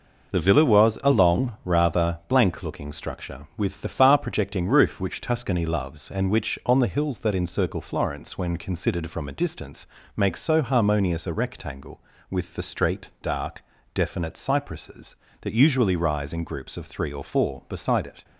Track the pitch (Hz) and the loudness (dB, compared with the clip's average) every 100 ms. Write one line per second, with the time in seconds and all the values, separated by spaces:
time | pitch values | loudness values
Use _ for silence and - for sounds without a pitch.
0 | _ _ _ 92 82 113 151 104 110 110 | _ _ _ 0 4 6 6 6 6 4
1 | 143 120 87 87 131 - 92 85 85 87 | 2 6 6 4 -2 -6 0 2 4 2
2 | 85 82 _ 127 101 - 82 - 73 - | 0 -2 _ 2 2 0 -8 -8 -8 -6
3 | - 65 - 69 73 - 101 - - - | -6 -8 -10 -12 -12 -4 -4 -2 -10 4
4 | 131 143 - 107 98 95 90 143 95 - | 4 4 2 -2 -2 0 2 4 4 2
5 | 92 - - 120 - 87 80 80 65 76 | -6 -6 -4 -4 0 -2 0 -2 -4 -10
6 | - 95 95 104 - - - 131 117 139 | -6 -2 2 0 0 -6 0 2 2 0
7 | 151 120 110 92 87 - 90 85 - 156 | -4 -2 0 0 -2 0 -2 -2 -6 -2
8 | 101 71 - - 90 85 - 85 - 87 | -2 -4 -10 -4 -4 -4 -4 -2 -2 -2
9 | 78 82 71 73 170 - 69 - - - | -4 -6 -6 -4 -4 -4 -12 -12 -16 -20
10 | - - 98 - - 160 120 131 104 104 | -12 0 0 0 2 2 2 2 4 4
11 | 95 82 95 82 123 - - 69 73 73 | 2 0 -2 -4 -4 -6 -10 -10 -12 -16
12 | _ _ _ 92 87 - - - 82 95 | _ _ _ -4 -4 -4 -2 2 0 0
13 | - _ - 73 73 - _ _ _ - | -10 _ -4 -4 -4 -8 _ _ _ -2
14 | 85 95 82 - - 143 - 76 - - | -2 -2 -4 -4 -2 -2 -4 -12 -12 -16
15 | - - _ _ 101 110 151 131 104 87 | -18 -20 _ _ -4 4 4 4 2 2
16 | 80 76 71 85 82 73 65 - 80 - | 0 0 -4 -4 -4 -6 -6 -10 -10 -4
17 | 78 71 - 139 90 65 _ 92 - 113 | -4 -4 -2 0 0 -4 _ -6 0 -2
18 | 71 - _ | -2 -14 _